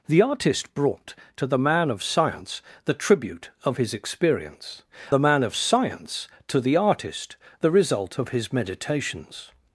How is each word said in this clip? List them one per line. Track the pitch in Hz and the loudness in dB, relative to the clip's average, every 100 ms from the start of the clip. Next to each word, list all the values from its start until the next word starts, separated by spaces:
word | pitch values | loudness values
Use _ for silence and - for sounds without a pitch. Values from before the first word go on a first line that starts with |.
| - | 4
The | 160 | 4
artist | 240 285 160 127 - | 4 2 0 0 -4
brought | - 143 - - - - | 0 0 0 -14 -20 -20
to | - | -8
the | 131 135 | -2 0
man | 139 165 160 | 2 2 0
of | 101 | -2
science | - - 151 95 90 - - - | -2 2 0 -2 -12 -14 -14 -8
the | - | -6
tribute | 143 - 196 107 85 - _ | -4 4 4 2 -12 -18 _
of | 143 127 | -4 0
his | 110 | -2
experience, | 107 - - 170 113 76 - - - _ - - | -4 -8 0 2 2 -4 -14 -18 -18 _ -20 0
the | 139 | 2
man | 147 147 | 4 4
of | 113 - | 2 -2
science | - 240 175 - 82 - - - - | 2 2 2 -6 -12 -12 -12 -18 -2
to | 139 | 0
the | 123 160 | 2 2
artist | 208 170 92 - - - - _ | 2 0 -4 -10 -14 -18 -20 _
the | 160 | 4
result | 185 175 113 95 - | 4 4 -2 -2 -4
of | 120 | -2
his | 123 107 | -4 -2
meditations. | 123 95 95 - 147 - - - - - _ _ | -2 -2 -6 -4 -4 -4 -8 -12 -18 -20 _ _